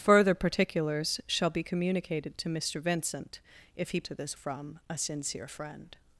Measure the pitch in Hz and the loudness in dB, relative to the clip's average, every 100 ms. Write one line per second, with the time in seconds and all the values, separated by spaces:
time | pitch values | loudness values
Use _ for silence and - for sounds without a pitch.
0 | - 208 196 180 175 - 190 170 156 151 | 10 8 8 4 2 2 2 2 0 0
1 | 160 - - - 170 165 160 180 180 185 | -2 -4 -4 0 0 0 -2 0 0 0
2 | - 160 151 - 175 160 - 160 170 170 | -2 -4 -4 -8 -4 -2 -4 -2 0 0
3 | - 143 - - - - - - 175 180 | -2 -6 -12 -16 -20 -20 -18 -8 -4 -4
4 | - 143 147 - 147 135 147 160 - 165 | -4 -8 -8 -6 -6 -6 -8 -14 -8 -6
5 | - 147 143 - - - 151 151 156 - | -4 -4 -6 -8 -10 -10 -12 -12 -18 -20
6 | _ | _